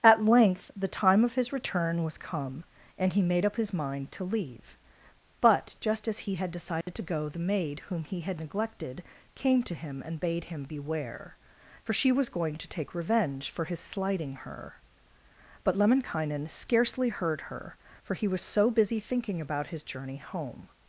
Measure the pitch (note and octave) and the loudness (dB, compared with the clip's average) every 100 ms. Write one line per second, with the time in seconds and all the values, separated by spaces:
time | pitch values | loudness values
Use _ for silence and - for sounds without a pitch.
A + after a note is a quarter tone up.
0 | A3+ A3+ G#3+ A#3+ G#3+ F3+ - - F#3 - | 10 8 8 8 6 4 -6 -6 -4 2
1 | F#3+ G3 A#3+ B3+ A#3+ C4+ - F3+ E3 E3+ | 6 6 4 2 -2 -2 -2 0 0 0
2 | D#3+ - - D#3+ C3+ C3+ - - - - | -2 -4 -6 -4 -4 -8 -12 -20 -20 -2
3 | F#3 F3 F3 F3 G3+ A3 A3 F3 C#3 C#3 | 0 2 2 2 2 0 -2 -2 -2 -4
4 | C3+ - F#3 A3 C#3+ A#2 - - _ _ | -6 -6 -4 -2 -4 -10 -18 -20 _ _
5 | - _ _ _ A#3 C#3+ - - G#3+ G#3+ | -20 _ _ _ 6 6 0 -4 -2 -2
6 | - G#3 - F3 F3+ E3 - E3 F3 - | -2 -4 -4 -4 -4 -4 -4 -4 -4 -8
7 | E3+ D#3+ D3+ E3 F3 G3+ D#3 D3 - E3+ | -4 -2 -2 -4 -2 0 -2 -6 -6 -6
8 | D3+ F3+ D#3+ D#3+ D#3 G3+ A3 - C#3 C3 | -4 -6 -4 -6 -6 -4 -4 -6 -8 -8
9 | - - _ - C4 C4 A#3+ E3+ D#3 C3+ | -14 -20 _ -2 2 2 0 -6 -6 -6
10 | D3+ E3 E3+ E3+ - D#3+ C#3 D3+ C#3+ D#3+ | -6 -4 -2 -2 -4 -8 -6 -8 -4 -4
11 | B2 A#2 - - - - - - - G#3 | -4 -10 -14 -18 -20 -20 -20 -12 -4 0
12 | B3+ B3+ C4 F3 D#3+ D3+ - F3+ D3 F3 | 2 2 0 0 -2 -4 -8 -6 -4 -4
13 | E3 A3+ D#3 C3+ - - D#3+ F3 - - | 2 2 2 -2 -6 -6 -4 -4 -6 -4
14 | F#3+ F#3+ C#3+ C#3 - C#3+ C#3+ - _ _ | -2 -2 -4 -8 -10 -10 -12 -16 _ _
15 | _ _ _ _ - - G#3+ F#3+ G#3 C4 | _ _ _ _ -20 -2 0 4 4 4
16 | - E3 D3+ D3 D#3 - - A#3 A#3+ - | 2 -4 -2 -2 -4 -8 0 2 2 0
17 | B3+ - E3 D3+ - B2+ - - - - | -2 0 -2 -2 -6 -10 -10 -16 -20 -20
18 | - F3+ G#3 F#3 - G#3 G#3+ A#3 G#3 A3 | -6 -2 0 0 0 4 4 4 2 0
19 | - B3 A3+ F3 D3+ D3 D3 F#3 - C3 | -2 -2 -2 -4 -2 -4 -4 -6 -8 -8
20 | C3+ C#3 - F3+ C#3 - - _ | -8 -10 -8 -6 -6 -10 -18 _